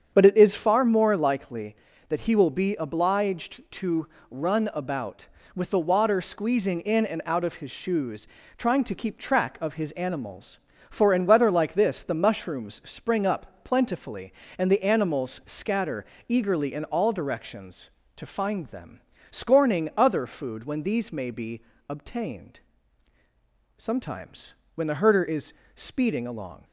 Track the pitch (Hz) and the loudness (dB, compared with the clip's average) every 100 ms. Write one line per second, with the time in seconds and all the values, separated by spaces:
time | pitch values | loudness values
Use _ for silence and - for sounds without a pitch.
0 | _ 196 196 208 208 - 220 226 247 220 | _ 8 8 10 8 6 2 4 4 4
1 | 220 196 139 139 - 120 104 - _ _ | 2 2 2 0 -6 -10 -10 -14 _ _
2 | _ 156 - 220 170 135 196 208 151 165 | _ -4 2 4 4 2 -2 -2 -4 0
3 | 175 202 208 175 - - _ - 185 165 | 0 0 -2 -4 -10 -16 _ -8 -2 -2
4 | 160 - _ 127 165 214 214 - 135 135 | -4 -18 _ -6 -2 0 -2 -4 -6 -6
5 | 110 - - - - - 180 190 160 190 | -6 -10 -20 -20 -14 -8 -2 0 2 2
6 | 220 190 - - 214 247 190 175 202 226 | 2 0 -4 -6 -2 0 0 -4 0 0
7 | 220 160 165 170 170 - 139 - - 170 | 0 -4 -2 -2 -2 -6 -12 -8 -2 -2
8 | 127 107 - - - - 240 269 - 202 | -2 -8 -14 -20 -20 -4 0 0 0 -4
9 | 220 - - 262 127 - 156 156 151 - | -6 -8 0 0 0 -4 -8 -4 -8 -4
10 | 180 165 107 95 - - _ _ - - | -6 -4 -8 -12 -18 -20 _ _ -20 2
11 | 202 185 180 220 233 175 156 190 202 - | 4 4 6 6 6 4 2 2 2 0
12 | - 160 196 214 - 139 107 - - - | -4 2 2 0 -6 -8 -8 -12 -14 -8
13 | - 226 190 135 - _ - 254 247 175 | -2 0 0 -2 -6 _ -2 0 0 -4
14 | - 101 95 - - - 185 196 190 220 | -8 -12 -14 -18 -20 -2 2 2 2 2
15 | 196 143 131 - - - - 196 180 110 | 2 0 -2 -8 -10 -8 -2 -2 -2 -6
16 | - - - 240 202 170 143 143 156 156 | -10 -20 -2 -2 0 0 -2 -4 -4 0
17 | 214 190 139 117 - 104 95 - - _ | 0 0 -4 -6 -8 -14 -14 -16 -20 _
18 | _ - 147 - 196 208 147 92 87 - | _ -18 -10 -6 -4 -4 -8 -14 -16 -20
19 | _ _ - - - 269 269 180 156 - | _ _ -10 -8 6 6 6 2 0 4
20 | 254 185 123 - 131 110 123 151 151 233 | 4 4 -4 -8 -8 -8 -6 -4 -2 -2
21 | - 151 127 117 113 117 _ _ - 147 | -4 -6 -6 -6 -8 -10 _ _ -12 -12
22 | - 240 202 98 85 - _ _ _ _ | -8 -8 -6 -8 -16 -20 _ _ _ _
23 | _ _ _ _ _ _ _ _ - 247 | _ _ _ _ _ _ _ _ -4 -4
24 | 160 92 90 - - _ _ - 160 143 | -4 -10 -10 -16 -18 _ _ -6 -4 2
25 | 214 202 170 156 - _ _ - - - | 4 4 2 -4 -6 _ _ -10 -6 0
26 | 240 147 120 113 92 71 - | 0 0 -6 -8 -10 -14 -20